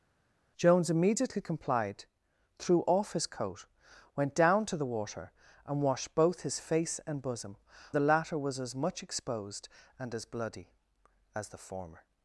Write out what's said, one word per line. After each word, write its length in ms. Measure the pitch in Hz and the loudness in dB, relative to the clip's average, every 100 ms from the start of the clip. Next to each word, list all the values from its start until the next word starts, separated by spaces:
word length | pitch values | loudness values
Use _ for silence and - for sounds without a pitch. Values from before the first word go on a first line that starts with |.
| _ _ _ _ _ - | _ _ _ _ _ 2
Jones 320 | 175 180 165 | 6 6 4
immediately 520 | 165 180 220 254 208 | 4 4 2 0 -4
complied, 640 | - 160 - 123 104 101 - _ _ _ _ - | -4 -6 0 0 0 -6 -18 _ _ _ _ -8
threw 240 | - 175 - | 4 4 6
off 240 | 185 208 | 2 2
his 160 | 170 - | -4 -4
coat, 380 | - 104 90 - _ - - - | -4 -6 -6 -18 _ -20 -20 -10
went 180 | - 143 | -2 -2
down 320 | - 165 202 214 | 4 6 6 0
to 100 | 165 | -4
the 80 | |
water, 480 | 135 113 104 - 82 _ - - | -2 -2 -4 -8 -14 _ -20 -20
and 160 | - 143 | -6 0
washed 340 | 143 127 - | 0 0 -2
both 260 | - 165 175 | 4 4 4
his 180 | 143 - | -6 -8
face 400 | - 165 170 - | -2 -2 -2 -6
and 160 | - 143 | -6 -6
bosom; 360 | 127 117 101 101 _ - - | -6 -6 -10 -16 _ -20 -4
the 80 | 147 | 0
latter 400 | 147 156 160 160 | 4 4 2 -4
was 180 | 139 131 | -2 -4
as 160 | 123 | -6
much 300 | 131 160 - | -2 -4 -4
exposed 640 | 185 - - 113 101 101 - - - - | -10 -8 -4 -4 -6 -12 -16 -20 -20 -12
and 160 | 127 | -8
as 100 | 113 | -8
bloody 440 | - 120 110 98 87 _ _ _ _ _ _ | -8 -6 -6 -8 -18 _ _ _ _ _ _
as 140 | 107 104 | -10 -10
the 80 | - | -14
former. 480 | - 95 87 82 _ _ | -10 -10 -10 -16 _ _